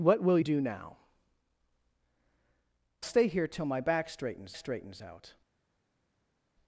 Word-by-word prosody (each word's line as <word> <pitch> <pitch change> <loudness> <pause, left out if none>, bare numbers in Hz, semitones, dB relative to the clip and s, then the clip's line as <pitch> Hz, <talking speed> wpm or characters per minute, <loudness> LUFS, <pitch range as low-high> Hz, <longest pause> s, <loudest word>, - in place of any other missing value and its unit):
What 185 +5 +5
will 180 -1 +6
do 150 -3 +2
now?" 110 -8 -6 2.0
"Stay 235 -1 +4
here 180 -5 0
till 155 -1 -6
my 130 -2 -1
back 160 +3 0
straightens 125 - -9
straightens - - -9
out.... - - -18
160 Hz, 110 wpm, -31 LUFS, 135-180 Hz, 2.0 s, will